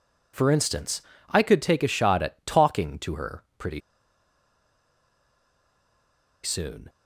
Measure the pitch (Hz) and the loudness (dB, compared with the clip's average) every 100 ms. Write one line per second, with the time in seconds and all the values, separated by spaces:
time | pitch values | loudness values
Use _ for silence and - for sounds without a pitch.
0 | _ _ _ - 135 151 - 78 73 - | _ _ _ 0 2 2 0 -6 -6 -10
1 | _ - _ 196 202 190 - 165 147 - | _ -20 _ 0 4 2 4 0 0 2
2 | 107 92 78 _ - 160 151 - 78 73 | 2 2 0 _ 0 4 4 2 -6 -6
3 | - 78 64 - _ _ 92 76 _ _ | -8 -8 -8 -10 _ _ -8 -8 _ _
4 | _ _ _ _ _ _ _ _ _ _ | _ _ _ _ _ _ _ _ _ _
5 | _ _ _ _ _ _ _ _ _ _ | _ _ _ _ _ _ _ _ _ _
6 | _ _ _ _ - - 76 53 - _ | _ _ _ _ -6 -6 -6 -10 -18 _